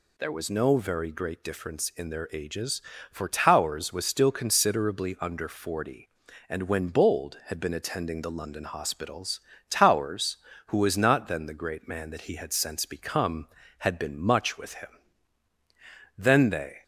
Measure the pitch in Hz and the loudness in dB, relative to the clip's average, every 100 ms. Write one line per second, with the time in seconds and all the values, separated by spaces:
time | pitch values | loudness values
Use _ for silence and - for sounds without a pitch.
0 | _ _ 156 82 82 101 127 139 98 85 | _ _ -6 -6 -4 2 4 4 2 -2
1 | 82 78 87 82 - 76 85 78 - - | -4 -4 -6 -6 -10 -10 -10 -6 -8 -6
2 | 82 78 82 78 76 98 127 - - - | -6 -6 -6 -8 -8 -8 -6 -6 -8 -18
3 | - - 95 - - 170 82 76 78 90 | -18 -6 -4 2 6 6 4 -2 -4 -4
4 | - - 135 - 113 - 107 110 107 95 | -2 2 2 2 2 2 4 2 0 -2
5 | 92 92 87 82 80 - - 80 78 58 | -4 -4 -6 -6 -8 -8 -8 -6 -6 -12
6 | - _ - - _ 92 92 98 90 87 | -20 _ -20 -20 _ -6 0 2 2 4
7 | - 85 71 - - 85 90 85 - 92 | 4 4 -4 -14 -10 -6 -4 -4 -6 -6
8 | 85 80 82 82 78 73 76 78 73 - | -6 -6 -6 -8 -8 -10 -10 -8 -8 -6
9 | 73 76 92 - _ - _ - 196 82 | -10 -10 -8 -10 _ -20 _ 6 6 6
10 | 71 95 - - - - - 104 101 95 | 0 -4 -6 -6 -18 -20 -2 4 4 6
11 | 110 131 110 82 76 78 82 78 - 82 | 4 4 0 -6 -6 -8 -8 -8 -8 -10
12 | 80 78 - 82 82 - - 78 - - | -8 -12 -10 -10 -6 -4 -4 -6 -8 -8
13 | - 156 98 80 78 _ - _ 98 85 | -4 0 0 -2 -10 _ -20 _ -2 -2
14 | 76 71 95 120 - - - - - _ | -6 -2 2 4 2 -8 -14 -14 -16 _
15 | _ _ _ _ _ _ _ _ - - | _ _ _ _ _ _ _ _ -20 -20
16 | - - 104 139 123 82 69 - | -20 0 6 8 8 4 -6 -12